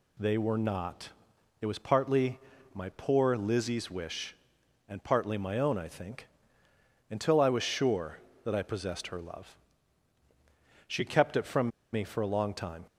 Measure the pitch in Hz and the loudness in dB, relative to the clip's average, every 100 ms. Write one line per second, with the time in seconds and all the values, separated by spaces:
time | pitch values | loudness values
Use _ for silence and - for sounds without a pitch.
0 | _ - 104 110 110 110 107 95 87 - | _ -4 0 2 2 0 0 -2 -4 -8
1 | - - _ _ _ _ 107 101 - 135 | -20 -20 _ _ _ _ -6 -6 2 2
2 | 135 135 127 123 - - - 95 92 - | 4 2 2 -4 -18 -20 -16 -10 -10 -8
3 | - 135 131 120 101 120 113 117 - 90 | 2 4 4 2 2 2 2 -4 -4 -8
4 | 82 - - - _ _ _ _ _ 101 | -8 -8 -10 -14 _ _ _ _ _ -14
5 | - 123 104 107 95 107 147 107 80 - | 0 2 2 -2 -2 0 0 -2 -6 -12
6 | 90 127 - _ _ _ _ _ _ _ | -12 -12 -18 _ _ _ _ _ _ _
7 | _ 107 - 156 135 120 - - 135 98 | _ -2 4 6 6 4 0 2 2 2
8 | 80 - - - - 104 92 104 95 87 | -2 -12 -20 -10 -4 -2 -2 -6 -4 -8
9 | - 90 85 - 95 - _ _ _ _ | -8 -10 -10 -14 -16 -20 _ _ _ _
10 | _ _ _ _ _ _ _ - _ - | _ _ _ _ _ _ _ -20 _ -6
11 | 127 160 143 131 - 143 120 - _ 113 | 2 4 4 2 0 0 0 -4 _ -4
12 | 98 - 101 101 104 98 95 82 87 | -2 -2 0 0 0 -4 -8 -10 -16